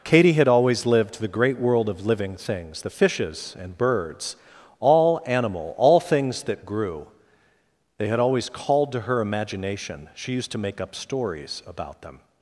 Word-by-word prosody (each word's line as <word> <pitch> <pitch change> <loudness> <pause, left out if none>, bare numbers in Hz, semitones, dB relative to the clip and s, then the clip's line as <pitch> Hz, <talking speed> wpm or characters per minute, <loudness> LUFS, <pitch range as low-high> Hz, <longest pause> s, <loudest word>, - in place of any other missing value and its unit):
Katie 170 +2 +7
had 150 -3 +4
always 120 -1 +4
lived 115 -1 +2
the 110 - -4
great 125 +4 0
world 120 -2 +2
of 100 -1 -6
living 105 -4 -1
things 85 -6 -8
the - - -8
fishes - - -1
and 90 -1 -14
birds 120 - -2 0.4
all 160 +4 +5
animal 120 -8 -2
all 170 +1 +7
things 140 -7 -1
that - - -6
grew. 105 -8 -6 0.9
They 105 - -3
had 115 +2 0
always 125 -1 +1
called 140 +3 0
to 125 - -3
her 125 +1 -1
imagination 100 -6 -6
she 130 - -8
used 125 -1 -4
to 120 - -6
make 100 -2 -6
up 95 - -8
stories 120 - -6
about - - -12
them. - - -18
115 Hz, 170 wpm, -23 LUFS, 100-130 Hz, 0.9 s, Katie